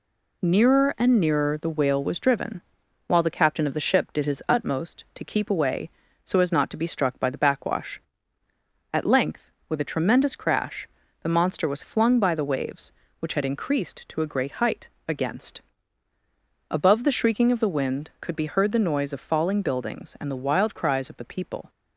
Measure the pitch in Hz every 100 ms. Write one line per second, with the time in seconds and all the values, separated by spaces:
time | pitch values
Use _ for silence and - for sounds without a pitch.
0 | _ _ _ _ 175 185 240 269 277 -
1 | 247 240 156 151 147 151 165 151 143 139
2 | 139 175 262 233 - 180 _ _ _ _
3 | - 175 165 - 160 - 151 147 - 180
4 | 131 - 147 139 - - - 135 170 -
5 | - - - 208 208 185 139 - - _
6 | _ _ - 190 180 160 - 156 170 -
7 | 131 - 127 131 143 139 - - - -
8 | _ _ _ _ _ _ _ _ _ -
9 | - 254 156 - _ _ _ 147 143 -
10 | 175 254 269 - - 135 - - - _
11 | _ _ 165 170 180 - 151 139 - 214
12 | 233 247 196 156 143 135 - - - _
13 | _ _ 160 - 135 139 - 277 170 -
14 | - - 156 135 135 - 233 - - _
15 | - 151 127 131 - - _ _ _ _
16 | _ _ _ _ _ _ _ 151 185 220
17 | 254 - 226 214 240 240 208 156 135 131
18 | 151 _ - 160 151 - 202 226 190 143
19 | 143 139 - 156 175 202 175 127 117 -
20 | - - 147 131 135 160 214 - 156 135
21 | 135 - - - 180 - - _ _